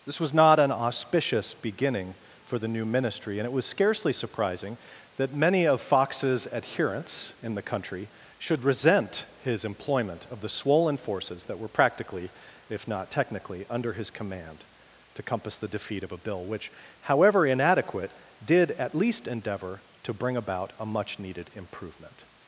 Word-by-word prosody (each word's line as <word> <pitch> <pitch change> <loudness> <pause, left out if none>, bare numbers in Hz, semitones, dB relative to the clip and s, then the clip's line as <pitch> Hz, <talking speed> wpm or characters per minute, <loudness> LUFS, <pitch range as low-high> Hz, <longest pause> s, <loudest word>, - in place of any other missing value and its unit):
This 145 - -7
was 160 -3 -1
not 155 -1 +9
an 140 -2 +6
auspicious 120 +7 0
beginning 110 -4 -3 0.3
for 125 - -3
the 110 -1 -4
new 115 0 -3
Ministry, 110 -3 -1
and 105 - -2
it 120 - -4
was 130 -1 -1
scarcely 215 -1 +2
surprising 110 -2 -4 0.4
that 135 -1 0
many 165 +4 +4
of 130 - +4
Fox's 135 -2 +2
adherents - - -3
in 115 -1 -5
the 100 - -4
country - - -6 0.3
should 155 -6 -1
resent 135 -1 +4
his 120 -5 -2
employment 110 - -3
of 120 -5 -11
the 110 - -6
swollen 150 +1 +3
forces 95 -7 -6
that - - -8
were - - -7
practically 90 0 +1 0.4
if - - -8
not - - -5
technically 95 +2 -4
under 120 -1 -3
his 110 -1 -5
command 90 -7 -11 0.5
to - - -11
compass - - -5
the - - -6
defeat 100 -3 -7
of - - -12
a 90 - -10
bill 95 -1 -6
which, 105 +2 -7 0.3
however 185 +4 +6
inadequate, 135 +8 +2 0.3
did 175 +1 +6
at - - -4
least 225 +7 +1
endeavor 100 -5 -6 0.2
to 120 - -4
bring 125 +4 -2
about 95 -4 -4
a 110 - -6
much 105 -1 -4
needed 95 -3 -11
improvement. 90 -4 -16
120 Hz, 165 wpm, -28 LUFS, 100-140 Hz, 0.5 s, not